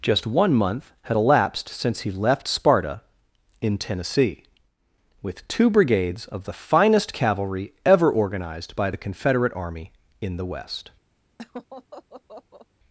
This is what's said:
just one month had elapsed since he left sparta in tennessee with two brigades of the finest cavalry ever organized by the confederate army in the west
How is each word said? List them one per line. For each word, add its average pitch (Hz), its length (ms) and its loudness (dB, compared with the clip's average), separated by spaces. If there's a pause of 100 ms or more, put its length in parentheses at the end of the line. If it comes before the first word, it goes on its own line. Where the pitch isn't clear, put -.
just 107 240 0
one 156 300 2
month 107 380 0 (100)
had 113 140 -2
elapsed 110 520 2
since - 340 -4
he 104 100 -4
left 107 360 0
sparta 90 540 2 (600)
in 104 160 0
tennessee 98 680 -2 (760)
with - 280 -8
two 233 200 2
brigades 117 580 2
of 95 180 -10
the - 80 -10
finest 202 580 2
cavalry 98 640 -2 (120)
ever 170 240 6
organized 90 680 -4
by 98 160 -2
the 95 80 -4
confederate 123 580 -2
army 85 380 -10 (280)
in 92 140 -6
the 90 100 -6
west - 460 -12 (2000)